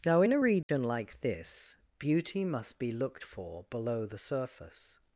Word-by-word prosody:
Now 165 +1 +7
in 210 +6 +7
a 285 - +6
region 185 - +4
like 120 -3 -3
this, - - -4 0.2
beauty 170 +6 +1
must 140 -11 -3
be 120 -2 -2
looked 130 +3 -3
for 85 +1 -11
below 115 -1 -2
the 105 -1 -9
surface. 130 0 -6
135 Hz, 165 wpm, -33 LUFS, 115-170 Hz, 0.2 s, Now